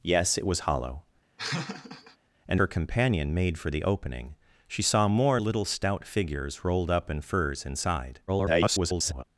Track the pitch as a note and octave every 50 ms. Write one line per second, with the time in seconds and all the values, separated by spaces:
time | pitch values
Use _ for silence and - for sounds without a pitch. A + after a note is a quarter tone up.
0 | _ F2 F2 F2 F2+ - - - - F#2+ F2 - - - D2 C2 B1 B1 B1+ D2+
1 | - _ _ _ _ _ _ - - - - E3+ C#3+ - - - - - - -
2 | - - - _ _ _ _ _ _ - F#2 F#2 G2 - - F2+ D#2+ - - A#2
3 | B2 C3 G#2+ D#2+ D2 D2 D#2+ F2 F2+ F2+ E2 - - E2 D2 D2+ E2 F#2 G2+ F#2+
4 | - - B1 A#1+ A#1+ C2 D2+ _ _ _ _ _ _ _ - - G2+ - - G#2+
5 | G#2+ G2+ G#2 A2+ C3 C#3 C3 A#2+ G#2+ A2 A2 A2 G2+ - - - - G2 G2+ -
6 | - - - A2 F#2+ D2+ D2 C#2+ C2+ C#2+ - - - F2+ F2+ F#2 F2 E2 F2 E2+
7 | - - D#2 D2 D2 - - F#2+ E2 C#2+ C#2 - - C#2 C#2 - - F#2 F2 C#2+
8 | B1+ B1+ B1+ - _ - F#2+ G2 F#2+ F#2+ F#2 E2 F2 G#2 - F#2+ F2 E2 F#2 E2+
9 | - - D2 C2+ B1 _ _